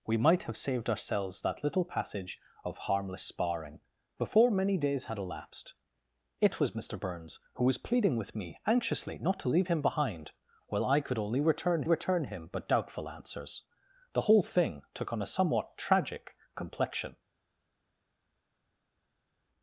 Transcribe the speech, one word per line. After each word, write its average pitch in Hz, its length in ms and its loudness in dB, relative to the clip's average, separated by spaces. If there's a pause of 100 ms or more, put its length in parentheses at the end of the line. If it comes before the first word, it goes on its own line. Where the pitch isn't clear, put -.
We 113 100 2
might 156 260 4
have - 140 -4
saved 123 320 0
ourselves 101 520 -2
that - 220 -4
little 170 220 0
passage - 540 -6 (260)
of 90 140 -4
harmless 98 440 -2
sparring. 82 560 -2 (380)
Before 233 340 4
many 190 260 2
days 143 280 0
had 110 120 -4
elapsed 90 560 -8 (640)
it 202 200 2
was 123 140 2
Mister 110 240 -4
Burns 87 400 -6 (160)
who - 100 0
was 127 140 4
pleading 202 400 2
with - 180 -4
me 90 300 -4
anxiously 208 540 0
not 160 220 0
to 135 80 0
leave 170 180 2
him 165 120 2
behind; 123 520 -2 (380)
while 104 160 2
I 135 140 4
could 120 200 -2
only 110 200 0
return 160 440 2
return 170 420 2
him 87 260 -8
but - 180 -6
doubtful 104 400 0
answers. 78 540 -8 (520)
The 117 80 4
whole 220 200 6
thing 98 400 0 (100)
took - 200 -6
on 110 100 -2
a 98 40 0
somewhat 151 520 0
tragic - 580 0 (200)
complexion. - 580 -4 (2500)